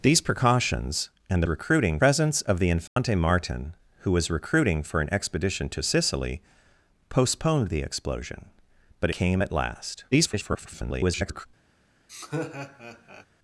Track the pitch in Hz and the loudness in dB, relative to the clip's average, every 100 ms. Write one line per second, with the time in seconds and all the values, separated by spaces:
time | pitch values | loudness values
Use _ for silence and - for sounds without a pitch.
0 | 131 165 - - 123 123 - 58 64 71 | 4 4 0 2 4 4 2 -2 -4 -6
1 | - _ - 92 85 76 - 156 101 76 | -8 _ -2 2 2 0 2 2 4 4
2 | 131 143 151 - - 90 92 85 - - | 4 4 2 0 0 2 4 2 0 -2
3 | - 95 82 87 - 62 76 - _ _ | 0 2 4 2 0 -6 -8 -12 _ _
4 | 101 87 80 82 - 160 135 78 76 82 | 0 2 2 -4 0 2 2 0 -2 -2
5 | 73 101 - 85 95 - 71 - 76 156 | 0 -2 -2 -2 -2 -2 -6 -4 -2 0
6 | 165 69 64 62 _ _ _ _ _ _ | 0 -2 -4 -6 _ _ _ _ _ _
7 | _ - 127 - 160 156 95 78 67 - | _ 2 2 0 0 0 0 -2 -4 -6
8 | - 62 - - - _ _ _ _ _ | -6 -6 -8 -14 -16 _ _ _ _ _
9 | 85 82 90 92 98 80 60 57 - - | -4 0 2 2 2 0 -2 -6 -14 -14
10 | - 139 165 104 - - - - 60 64 | 0 2 2 -4 -4 -6 -6 -10 -6 0
11 | 90 85 98 - - _ _ _ _ _ | 0 0 -6 -6 -16 _ _ _ _ _
12 | _ - - 151 143 139 139 - 117 113 | _ -18 -8 -6 -6 -10 -14 -16 -20 -20
13 | - 98 - _ | -20 -20 -20 _